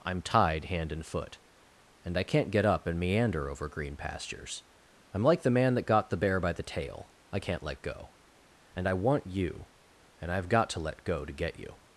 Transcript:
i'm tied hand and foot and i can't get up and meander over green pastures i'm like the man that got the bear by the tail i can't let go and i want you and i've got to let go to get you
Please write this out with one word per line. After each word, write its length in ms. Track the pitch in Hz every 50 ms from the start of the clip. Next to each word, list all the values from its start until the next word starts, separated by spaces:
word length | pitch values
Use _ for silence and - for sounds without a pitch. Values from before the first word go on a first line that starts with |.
| _
i'm 180 | 92 92 90
tied 440 | - - - 117 101 82 78 80 78
hand 260 | - 90 82 80 78
and 140 | 78 80 78
foot 340 | - - 85 - - - - _ _ _ _ _ _ _ _ _ _ _ _ -
and 140 | 90 87
i 60 | 90 95
can't 280 | - - 151 - -
get 140 | 101 107 95
up 220 | 104 87 82 -
and 120 | 87 82 85
meander 500 | 87 90 95 107 120 113 87 78 69 69
over 180 | 69 - 73
green 280 | 76 - 80 76 71 73
pastures 680 | - 76 73 - - - - - - - - - - - _ - - _ _ _ - - -
i'm 100 | - 95
like 200 | 110 147 170 175
the 80 | - 131
man 240 | 123 123 127 131 127
that 80 | 120
got 280 | - - 110 107 - -
the 60 | 104
bear 240 | 85 104 98 95 95
by 120 | 85 85
the 100 | 82 -
tail 500 | 95 - - 90 71 62 50 - - - _ _ _ _
i 80 | -
can't 260 | 101 - - 90 - -
let 180 | 76 67 -
go 300 | - - - - - - - - - - _ _ _ _ _ _ - - -
and 120 | 90 92
i 60 | 95 95
want 340 | 92 95 123 143 135 -
you 400 | 95 90 98 92 78 80 82 - - _ _ _ _ _ _ _ _ _ _
and 120 | 80 85
i've 180 | 87 98 90 90
got 200 | 113 113 104 -
to 80 | - 87
let 240 | 80 78 - - -
go 220 | - 87 73 73
to 80 | 78 73
get 260 | 73 85 80 - -
you 180 | - - - - _ - _